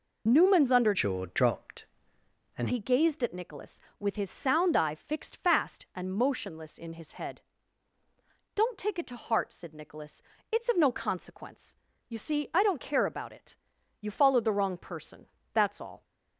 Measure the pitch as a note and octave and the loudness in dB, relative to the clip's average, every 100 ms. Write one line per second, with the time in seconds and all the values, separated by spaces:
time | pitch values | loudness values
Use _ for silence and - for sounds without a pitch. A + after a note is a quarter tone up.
0 | _ _ A3 C4 F#4+ F#4 B3+ B3 A3 F#3+ | _ _ 4 6 8 6 6 6 4 2
1 | G2+ F#2 F#2 - B2 G2 - - - _ | 0 0 -4 2 2 2 -10 -20 -20 _
2 | _ _ _ _ _ - A#2+ A#3+ G3+ B3+ | _ _ _ _ _ -4 -2 -2 2 4
3 | E4 D4 B3 F3+ F3 D3+ - - _ _ | 4 2 -4 -4 -8 -10 -12 -16 _ _
4 | G3+ G#3 G3 - C4+ D4+ F#4 A3+ D#3+ D#3 | -4 -2 -4 -2 0 2 2 2 0 -4
5 | _ D4+ - - F4+ C4 D#3 - - F#3 | _ -6 -6 -4 0 2 0 -10 -10 -8
6 | F#3 F#3+ C4+ C4 G3 D#3+ D#3 - E3 E3 | -4 0 0 0 -6 -8 -12 -10 -10 -10
7 | D#3+ - D#3 C3+ _ _ _ _ _ _ | -12 -8 -8 -8 _ _ _ _ _ _
8 | _ _ _ _ _ - A#4 - G#4+ F4 | _ _ _ _ _ 0 0 0 -4 -4
9 | - B3 - G#3+ - - E3 D3+ D3+ D3+ | -8 -12 -2 -2 -2 -10 -12 -12 -12 -10
10 | D3+ - _ _ _ A4+ A#4 F#4+ C#4+ - | -10 -12 _ _ _ -2 2 4 2 2
11 | A3+ F#3 - - B2 - - - _ _ | -4 -4 -6 -12 -14 -10 -12 -12 _ _
12 | _ A3+ - D4 D4 - G#4 D4+ - C#4+ | _ -8 -2 -2 0 0 2 0 -2 -2
13 | F#3 C#3+ A#2+ A2+ - - _ _ _ _ | 0 -4 -10 -12 -20 -20 _ _ _ _
14 | G#3 - C#4 C4 G#3+ G3+ G3 F3+ - E3 | -10 4 4 4 2 0 0 -2 -8 -8
15 | - - F#3 _ _ A3 G3+ - G#2+ F2+ | -8 -12 -20 _ _ 0 0 -2 -12 -14
16 | _ _ _ | _ _ _